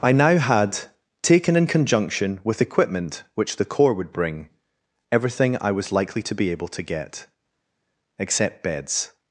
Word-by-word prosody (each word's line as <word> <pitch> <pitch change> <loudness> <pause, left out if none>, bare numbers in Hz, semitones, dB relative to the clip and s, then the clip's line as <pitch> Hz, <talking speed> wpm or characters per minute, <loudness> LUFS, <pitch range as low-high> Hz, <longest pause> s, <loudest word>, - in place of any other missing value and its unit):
I 125 - +5
now 155 +6 +6
had, 105 -8 +2 0.4
taken 170 0 +5
in 170 0 +4
conjunction 110 - +1
with 110 0 -2
equipment 90 -4 -1
which - - -2
the - - 0
Corps 140 -3 +3
would 95 -6 -7
bring, 80 -3 -5 0.6
everything 125 +2 +1
I 105 - 0
was 100 0 -4
likely 95 +3 -1
to 110 - -4
be 105 -2 -1
able 85 -3 -6
to - - -8
get, - - -9 0.9
except - - -1
beds. - - -3
110 Hz, 155 wpm, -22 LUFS, 95-135 Hz, 0.9 s, now